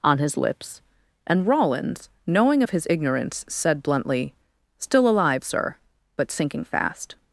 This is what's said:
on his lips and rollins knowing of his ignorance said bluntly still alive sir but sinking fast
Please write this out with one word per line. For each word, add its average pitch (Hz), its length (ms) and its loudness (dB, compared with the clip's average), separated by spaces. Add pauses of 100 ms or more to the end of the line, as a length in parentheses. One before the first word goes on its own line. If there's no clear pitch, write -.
on 143 140 4
his 143 200 -2
lips - 440 -4 (460)
and 185 200 2
rollins 247 600 0 (180)
knowing 254 360 4
of 240 100 2
his 175 180 -2
ignorance 139 600 -2
said 151 340 0
bluntly 139 520 -2 (440)
still 254 300 4
alive 170 360 2
sir - 320 -4 (400)
but - 160 -2
sinking - 320 -4
fast - 520 -6 (160)